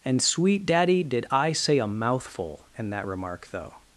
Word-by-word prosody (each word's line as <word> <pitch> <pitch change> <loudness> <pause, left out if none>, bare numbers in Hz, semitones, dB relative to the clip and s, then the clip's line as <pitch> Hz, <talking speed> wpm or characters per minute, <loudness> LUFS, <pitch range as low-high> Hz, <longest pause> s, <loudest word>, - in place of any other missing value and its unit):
And 130 -1 0
sweet 195 +3 +3
daddy, 180 +2 +3
did 125 -6 -3
I 140 +4 +2
say 150 -2 +2
a 110 - -1
mouthful 115 +5 -5
in 110 -3 -7
that 100 -1 -6
remark, 95 -2 -9
though! - - -11
130 Hz, 180 wpm, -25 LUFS, 105-165 Hz, -, sweet